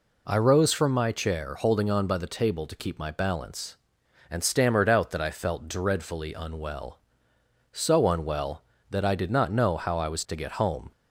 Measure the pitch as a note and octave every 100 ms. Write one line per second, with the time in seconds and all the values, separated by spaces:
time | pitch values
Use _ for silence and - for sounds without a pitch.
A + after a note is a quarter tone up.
0 | _ _ - G#2 A#2 C#3+ D#3+ - D3 B2+
1 | A2+ - G#2+ E2 C#2 C#2+ A2+ G#2 G#2 G2+
2 | F#2+ F#2 E2+ - A2+ D#2+ D#2 - F#2+ E2
3 | D#2 - F#2+ E2 - F2 - - _ _
4 | _ _ _ F2 - - B2 A2 G2 A2+
5 | E2+ E2 D#2 - F2+ E2 D#2 F2+ F#2+ G2
6 | - E2+ D#2 - E2 D#2 D2+ C#2+ B1 -
7 | _ _ _ _ _ _ _ - - D#3+
8 | G#2+ E2+ D#2 D2+ C#2+ D2 _ _ _ G2
9 | G2 F#2+ F2+ B2+ F2+ A2 A2 D#2+ - E2+
10 | D#2 D#2+ - D#2+ C#2+ - G#2 C#2 - _
11 | _